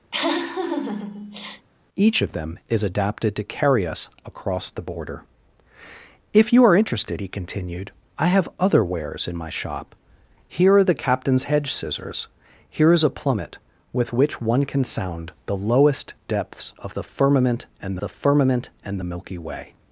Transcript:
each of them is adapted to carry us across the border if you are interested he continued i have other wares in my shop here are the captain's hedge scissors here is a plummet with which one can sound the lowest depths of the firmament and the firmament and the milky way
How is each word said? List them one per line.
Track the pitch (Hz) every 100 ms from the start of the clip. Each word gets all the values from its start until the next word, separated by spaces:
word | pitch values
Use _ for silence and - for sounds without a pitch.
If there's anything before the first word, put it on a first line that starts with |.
| _ - 320 - - 359 330 285 214 202 - - - - - - _ _ _ -
each | 214 -
of | 92
them | - 78 87 _
is | 113
adapted | 104 98 98 - 110
to | 104
carry | 104 - 143 123 87
us | - - _
across | - - 101 92 -
the | -
border | 90 85 76 71 - _ _ _ _ _ - - - _ _
if | 208 220
you | 240
are | 240 180
interested | 220 107 - 85
he | 98
continued | 101 90 - 90 87 98 _ _ -
i | 165
have | 190 175 -
other | 190 151
wares | 87 87 76 78 -
in | 85
my | 80
shop | - 82 73 - _ _ _ _ _ _
here | - 185 202
are |
the | 190
captain's | 160 - 127 - 127
hedge | - 147 143
scissors | - 78 - - - - _ _ _ _
here | - 156
is | 170
a | 156
plummet | - 143 110 82 - _ _ _
with | 127 120
which | 120 143 -
one | 113 123
can | 139 143
sound | 127 - 95 85 82 - -
the | 98
lowest | 101 123 147 139 - - -
depths | 104 - - - -
of | 98
the | -
firmament | - - 139 139 127 120 - _
and | 98 92
the | 101
firmament | - 139 147 131 123 - _
and | - 98
the |
milky | 90 87 - 90
way | 80 69 65 _ _